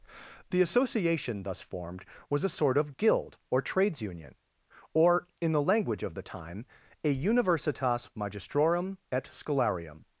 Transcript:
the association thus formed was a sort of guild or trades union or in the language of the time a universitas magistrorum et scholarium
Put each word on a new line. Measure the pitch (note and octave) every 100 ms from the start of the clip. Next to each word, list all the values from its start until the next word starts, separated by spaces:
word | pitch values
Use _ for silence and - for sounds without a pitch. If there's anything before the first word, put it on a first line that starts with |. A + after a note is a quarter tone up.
| - - - - -
the | F3+
association | F3 A#3+ C4 A3+ E3+ E3 - G#2
thus | F#2+ F2+
formed | - F#2 F2 F2+ - - -
was | C#3+
a | F3
sort | - C#3+ C3
of | D3+ C3+
guild | A3 A#2+ D2+ - _
or | B2+
trades | - F#3+ G3+ D#3
union | G#2 E2+ C#2+ C#2 _ _ _ - -
or | D#3+ E3+ F3 F3 _
in | E3
the | D#3
language | D3 A3 D3 G2+
of | G2+
the | E2
time | - F#2+ D#2+ F#2+ - - - _
a | D3+
universitas | C3+ E3+ A#3+ F#3+ E3 - - C3 A#2+ -
magistrorum | - G#2 G2 - D3 D#3 F3 F#3 F#3+ _
et | C3
scholarium | - - - C#3 A#2 F2+ D#2+ D#2 - _